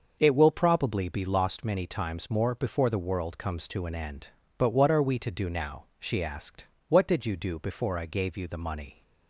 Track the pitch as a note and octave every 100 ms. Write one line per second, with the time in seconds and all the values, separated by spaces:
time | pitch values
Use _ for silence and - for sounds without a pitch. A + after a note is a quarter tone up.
0 | _ _ D3+ C3 D#3 - E3+ E3+ B2+ G2+
1 | F2+ G2+ F#2 F#2+ F#2 - A2+ G2 F2 -
2 | E2 E2+ - G#2+ A#2 A#2+ A#2+ - B2+ G#2
3 | F2 F#2 E2+ - G2+ F2 - G2+ F2 E2
4 | D2+ C#2 - _ _ _ B2 A#2 C#3+ D#3
5 | C3+ B2+ - F2 F#2 E2+ D2 C#2 - _
6 | - G#2+ D#2+ D2 - - - _ _ E3+
7 | F#3 E3 A2+ F#2 G2 D#2+ G2 - A2 F2
8 | E2 G2 F#2 F#2+ F2 E2 E2 D#2 C#2 -
9 | _ _